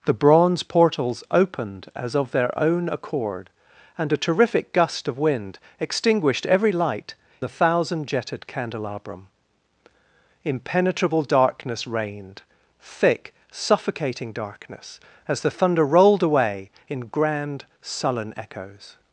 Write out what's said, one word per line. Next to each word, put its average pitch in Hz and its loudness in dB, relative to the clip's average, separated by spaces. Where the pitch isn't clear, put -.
The 147 2
bronze 160 6
portals 160 2
opened 120 -2
as 123 -6
of 139 0
their 123 0
own 170 0
accord 104 -6
and 156 -2
a 151 2
terrific 170 0
gust - 0
of 127 -6
wind 123 -2
extinguished 170 0
every 202 2
light 165 -4
the 127 -6
thousand 165 0
jetted 127 -6
candelabrum. 104 -8
Impenetrable 160 0
darkness 131 0
reigned 104 -6
thick, - 0
suffocating - -2
darkness, - -12
as 147 -2
the 151 0
thunder 175 2
rolled 180 6
away 117 0
in 131 -8
grand, 147 -4
sullen 117 -4
echoes. 101 -14